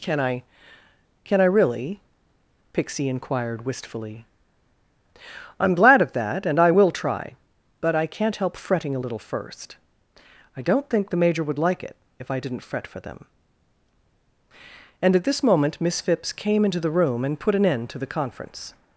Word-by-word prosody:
"Can 155 -6 -2
I 125 -2 -2 0.8
can 200 - +1
I - - +7
really?" 185 - +2 0.7
Pixie 145 -3 -3
inquired 125 -3 -5
wistfully. 115 -3 -9 1.3
"I'm 185 -2 +3
glad 255 +9 +9
of 145 - 0
that, 115 -4 -3
and 155 - 0
I 170 0 +7
will 190 0 +6
try, - - -5 0.5
but 165 -1 +1
I 160 0 +1
can't 215 +5 -3
help 185 -3 -3
fretting 155 -7 -2
a - - -3
little 125 -3 -6
first! - - -10 0.8
I 130 - -9
don't 275 - +1
think 205 -4 -1
the 175 - -2
Major 170 -1 +2
would 150 -2 -4
like 175 +3 0
it - - -14 0.2
if 125 - -15
I 130 -1 -2
didn't 125 -3 -7
fret - - -8
for - - -14
them." - - -15 1.8
And 185 0 +5
at 180 - +2
this 280 +1 0
moment 165 - +3
Miss 170 +1 0
Phipps 170 -3 -1
came 210 0 0
into 190 -4 0
the 165 -2 -2
room 135 -8 +1
and 150 +2 -4
put 210 -2 +1
an 200 0 +3
end 120 -9 0
to 135 - -10
the 135 - -5
conference. 140 -5 -8
160 Hz, 175 wpm, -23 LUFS, 130-185 Hz, 1.8 s, glad